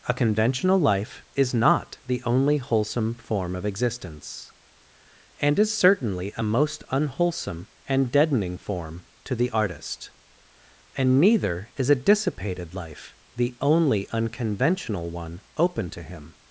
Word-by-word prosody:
A 125 - +2
conventional 125 - +2
life 100 - 0
is 135 -2 +2
not 115 -1 +2
the 125 0 -2
only 135 +5 +3
wholesome 115 -3 -1
form 95 -6 -4
of 90 - -6
existence, 105 -6 -5 0.9
and 145 +5 +2
is 215 0 +3
certainly 105 - +3
a 115 - -2
most 120 +8 0
unwholesome 145 - -1 0.2
and 135 -2 +1
deadening 130 - +2
form 85 -3 -7 0.2
to 130 - -2
the 120 +1 0
artist; 105 -8 -3 0.8
and 130 -1 +3
neither 130 - +3
is 135 -1 -1
a 145 - +8
dissipated 125 - 0
life 85 -5 -10 0.2
the 120 0 -1
only 145 -9 +3
unconventional 115 - -1
one 85 +1 -9 0.2
open 165 - 0
to 85 - -10
him. 80 -2 -14
120 Hz, 130 wpm, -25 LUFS, 95-140 Hz, 0.9 s, a